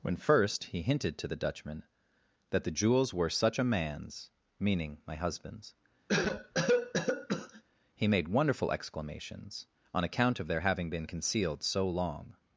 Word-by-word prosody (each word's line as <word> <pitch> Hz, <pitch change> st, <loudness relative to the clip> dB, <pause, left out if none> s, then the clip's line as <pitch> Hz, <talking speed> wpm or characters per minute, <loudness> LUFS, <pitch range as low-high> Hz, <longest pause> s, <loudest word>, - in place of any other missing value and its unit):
When 90 Hz, -, -2 dB
first 105 Hz, -, +4 dB
he 90 Hz, -, -5 dB
hinted 130 Hz, -, 0 dB
to -, -, -5 dB
the -, -, -5 dB
Dutchman, 75 Hz, +1 st, -6 dB, 0.7 s
that -, -, +1 dB
the -, -, -3 dB
jewels 120 Hz, +8 st, +3 dB
were 85 Hz, -2 st, +1 dB
such 110 Hz, -, +2 dB
a 125 Hz, -1 st, +3 dB
man's 80 Hz, -10 st, -3 dB, 0.3 s
(meaning 85 Hz, -7 st, -1 dB
my -, -, -9 dB
husband's), 90 Hz, +8 st, -7 dB, 2.2 s
he 110 Hz, -, 0 dB
made 100 Hz, -4 st, +4 dB
wonderful -, -, +2 dB
exclamations 75 Hz, -1 st, -7 dB, 0.3 s
on 90 Hz, -, +1 dB
account 120 Hz, +8 st, +2 dB
of -, -, -5 dB
their 80 Hz, 0 st, 0 dB
having 90 Hz, -3 st, +1 dB
been 80 Hz, -2 st, -5 dB
concealed 80 Hz, 0 st, -1 dB
so 95 Hz, -1 st, +1 dB
long. 90 Hz, -4 st, -4 dB
90 Hz, 145 wpm, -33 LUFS, 80-110 Hz, 2.2 s, first